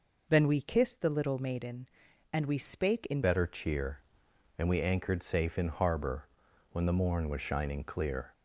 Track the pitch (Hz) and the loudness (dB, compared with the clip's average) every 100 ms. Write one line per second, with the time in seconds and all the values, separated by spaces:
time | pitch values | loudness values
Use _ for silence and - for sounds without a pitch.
0 | _ _ _ 156 147 147 - 226 247 - | _ _ _ 4 6 2 2 2 2 0
1 | 165 147 143 135 131 123 120 123 127 _ | -2 0 -2 -2 -4 -4 -6 -10 -14 _
2 | - _ _ 156 143 143 - - 190 233 | -20 _ _ -2 0 2 2 2 0 0
3 | - 143 104 90 85 - 82 71 67 71 | -2 2 2 4 0 -2 -2 -2 -2 -8
4 | _ _ _ _ _ - 85 90 85 92 | _ _ _ _ _ -4 0 2 2 0
5 | - 90 - 85 82 - 87 - 90 80 | 0 -2 0 0 0 -2 -4 0 0 0
6 | 71 65 - _ _ _ _ 85 87 90 | -4 -6 -10 _ _ _ _ -2 0 2
7 | 90 85 78 73 - 71 73 71 71 - | 2 0 -2 -4 -4 -2 -2 -4 -6 -4
8 | 78 64 - _ | -4 -4 -8 _